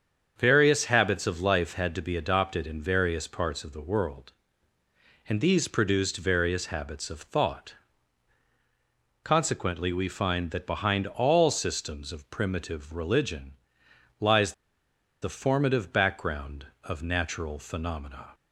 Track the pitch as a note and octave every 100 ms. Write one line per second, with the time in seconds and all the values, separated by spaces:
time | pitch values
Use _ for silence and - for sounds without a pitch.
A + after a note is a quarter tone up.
0 | _ _ _ - A#2+ C#3+ D3 C#3+ - A#2+
1 | G2+ F#2+ - E2+ F#2+ F#2 E2+ - F2+ E2
2 | F2 E2+ D#2+ F#2+ F#2+ F2+ D#2 D#2+ D#2+ F#2
3 | F2+ E2 - - E2+ D2+ D#2 D2 D2+ G#2+
4 | E2 C2+ - _ _ _ _ _ _ _
5 | _ _ - G#2+ D#3 F#3 - - G2 G2
6 | F#2+ - F2 F2+ F2 F2+ - D#2+ D2 D2+
7 | - D#2+ - D3+ A2 - - - _ _
8 | _ _ _ _ _ _ _ _ _ _
9 | _ _ - D#3 - - F#2 E2 F2+ F2+
10 | F#2 - F#2+ F2+ F2 F2+ - E2 G#2 G2
11 | F#2+ - B2+ E3+ D#3+ - F2+ - - D2+
12 | C#2+ D#2+ - - G2+ F#2 - D#2 D2 D#2+
13 | E2 B2+ C3 D2+ C2+ - _ _ _ _
14 | _ _ G#2 A2 G2 - _ _ _ _
15 | _ _ F#2+ - C#3 C#3 C#3 B2+ F2 G#2+
16 | F#2+ - E2+ D2+ C#2+ C#2+ D2+ _ - E2
17 | E2+ F2 E2 - D#2 D2+ - E2 E2+ D#2
18 | C#2 C2+ - - _